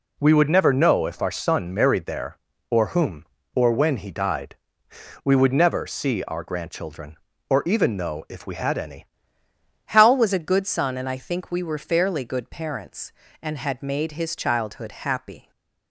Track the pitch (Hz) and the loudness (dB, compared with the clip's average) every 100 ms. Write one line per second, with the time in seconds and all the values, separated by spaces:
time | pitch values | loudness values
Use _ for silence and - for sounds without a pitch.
0 | _ _ 151 151 147 180 165 131 165 101 | _ _ 4 6 6 6 4 4 4 4
1 | 82 - 95 - - 160 87 95 135 104 | 0 -2 -4 -2 -2 0 -2 2 2 2
2 | 85 76 65 - _ _ _ 117 107 - | -2 -6 -8 -12 _ _ _ 0 2 0
3 | 101 78 - _ _ - 120 117 156 120 | -2 -4 -18 _ _ 2 2 2 0 0
4 | 98 85 98 73 67 - _ _ _ - | -6 -4 -2 -2 -6 -18 _ _ _ -20
5 | - - 139 135 131 135 170 92 78 - | -20 -6 2 4 4 4 2 2 -6 -4
6 | 143 107 - 82 85 90 82 - 80 80 | -2 -2 -4 -6 -4 -6 -6 -8 -10 -10
7 | 76 80 _ _ _ 139 170 214 160 98 | -14 -16 _ _ _ 0 2 2 2 0
8 | 85 78 - - - 85 131 147 78 69 | -4 -6 -8 -12 -8 -4 -4 -4 -6 -12
9 | _ _ _ _ _ _ _ _ - 214 | _ _ _ _ _ _ _ _ 0 6
10 | 220 262 220 185 156 185 190 - 139 127 | 6 6 2 0 0 0 0 -4 -2 -2
11 | 131 131 - 180 - 180 175 151 - 170 | -4 -6 -4 -6 -4 -6 -4 -6 0 0
12 | 190 170 120 127 120 - 160 123 92 - | 2 -2 -4 -6 -6 -8 -6 -6 -10 -14
13 | - _ _ _ 160 147 139 127 139 143 | -16 _ _ _ -8 -4 -4 -4 -4 -2
14 | 156 156 165 - 147 120 110 - 113 - | -4 -4 -6 -4 -2 0 -2 -8 -12 -8
15 | 143 131 - - _ _ _ _ _ | -4 -4 -6 -18 _ _ _ _ _